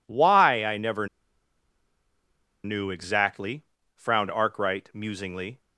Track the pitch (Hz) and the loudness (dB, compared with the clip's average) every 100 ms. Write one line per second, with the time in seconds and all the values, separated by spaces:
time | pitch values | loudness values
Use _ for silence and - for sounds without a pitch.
0 | - 113 170 202 170 120 107 107 110 107 | -8 2 6 8 6 4 -2 -2 -4 -2
1 | 101 _ _ _ _ _ _ _ _ _ | -6 _ _ _ _ _ _ _ _ _
2 | _ _ _ _ _ _ 101 104 98 92 | _ _ _ _ _ _ -8 -6 -6 -8
3 | 90 104 101 - 101 147 _ _ _ _ | -2 0 0 -2 -10 -10 _ _ _ _
4 | - 110 98 98 110 - 98 98 - 104 | -2 0 0 0 -2 0 -4 -4 -8 -12
5 | 107 95 98 90 92 131 _ | -10 -8 -10 -8 -10 -14 _